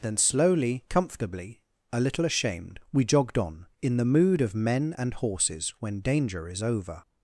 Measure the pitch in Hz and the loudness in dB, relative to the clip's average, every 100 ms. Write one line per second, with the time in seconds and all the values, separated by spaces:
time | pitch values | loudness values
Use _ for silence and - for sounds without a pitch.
0 | 107 107 - 131 175 175 120 123 _ 175 | -2 0 2 4 4 4 0 -2 _ 0
1 | 180 - 104 90 95 113 _ _ _ 117 | 0 -6 -6 -6 -12 -16 _ _ _ -2
2 | 131 - - - 117 87 90 90 - 139 | 0 0 -2 0 -2 -6 -12 -16 0 0
3 | 120 147 127 - 87 80 90 _ 135 123 | 4 4 4 0 -2 -6 -18 _ -2 2
4 | 120 147 185 180 117 110 113 127 156 165 | 4 6 6 4 0 0 0 0 -2 -4
5 | 123 - 117 92 - 80 - - 110 101 | -6 -2 -4 0 -2 -2 -8 -6 -8 -4
6 | 113 147 127 92 82 92 113 113 87 78 | 0 0 0 -4 -8 -4 -2 -2 -4 -14
7 | _ _ | _ _